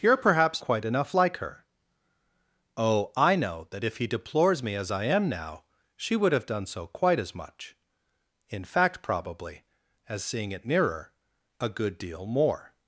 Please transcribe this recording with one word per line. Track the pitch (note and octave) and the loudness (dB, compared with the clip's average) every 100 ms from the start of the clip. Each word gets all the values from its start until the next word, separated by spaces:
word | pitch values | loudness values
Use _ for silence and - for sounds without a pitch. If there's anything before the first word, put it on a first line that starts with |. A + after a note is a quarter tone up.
"You're | G#3 C4 | 4 4
perhaps | A3 D#3+ D#3+ - | 4 6 4 2
quite | - A2 A2 | -2 0 2
enough | B2+ D3 | 0 2
like | F#3 F3+ - | 2 2 0
her." | D#2+ - _ _ _ _ _ _ _ _ _ _ _ - | -10 -12 _ _ _ _ _ _ _ _ _ _ _ -2
"Oh | A2+ G#2+ G2+ - | 2 2 0 2
I | D3+ | 4
know | F#3+ G#2 E2 D#2+ | 4 0 -4 -10
that | G2+ | -6
if | A2+ - | -6 -4
he | A#2 | -4
deplores | A2 - D3+ F3+ E3+ | -4 -2 2 2 2
me | A#2+ G2+ | -2 -4
as | F#2+ | -4
I | G2 | -2
am | A2+ F#3+ G3 | 0 0 0
now | F2+ D#2+ D#2 _ _ _ - | -4 -8 -14 _ _ _ -12
she | - A3+ | -4 0
would | G3 | 2
have | C#3 - | 2 0
done | G#2+ G2 | -6 -6
so | - E2+ | -10 -12
quite | - F3+ E3 | 0 2 2
as | F#2 | -2
much; | - D2 _ - _ _ _ _ _ _ _ _ | -10 -14 _ -20 _ _ _ _ _ _ _ _
in | G2+ | -10
fact | F2 F3+ F3+ F3+ | -2 2 2 2
probably, | - F2+ F2+ E2+ E2+ D#2 _ _ _ _ - | -4 -2 -4 -10 -12 -14 _ _ _ _ -10
as | G#2+ | -8
seeing | - A#2+ G#2 | -6 -6 -6
it | F#2+ | -8
nearer, | A2+ E3+ C3+ E2 - _ _ _ _ _ | -2 0 0 -2 -12 _ _ _ _ _
a | A#2+ | -6
good | G2 G#2 F2 | -2 -4 -4
deal | F2+ E2 G2 | -10 -10 -4
more. | B2+ D3+ E2+ - _ | 2 2 0 -10 _